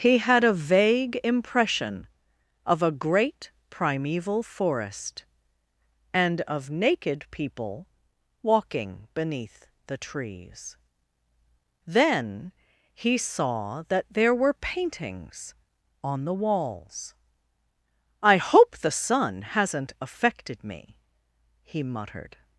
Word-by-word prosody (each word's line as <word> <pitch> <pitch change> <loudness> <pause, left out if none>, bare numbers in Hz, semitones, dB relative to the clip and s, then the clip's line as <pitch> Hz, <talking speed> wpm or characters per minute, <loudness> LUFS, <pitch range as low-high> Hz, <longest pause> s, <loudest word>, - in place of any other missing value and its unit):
He 250 0 +7
had 245 +1 +5
a 215 -7 +4
vague 225 - +3
impression 235 - 0 0.6
of 175 -1 +2
a 170 - +4
great 190 - -1 0.2
primeval 170 +10 -2
forest 135 - -5 0.9
and 175 -1 +2
of 145 -1 -6
naked 165 - 0
people 125 - -8 0.6
walking 115 - -1
beneath 150 -9 -7 0.2
the 135 -2 -9
trees. 110 -11 -11 1.1
Then 175 - +1 0.4
he 235 +2 +1
saw 125 - -3
that 190 -1 0
there 230 +2 +4
were 270 +3 +1
paintings 165 - -7 0.5
on 140 0 -4
the 185 +4 -4
walls.", 160 - -4 1.1
I 205 -2 +9
hope 440 - +7
the - - -1
sun 115 - 0
hasn't 165 - -1
affected 130 - -3
me," 100 -8 -14 0.7
he 150 - -7
muttered. 110 - -10
170 Hz, 100 wpm, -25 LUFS, -, 1.1 s, I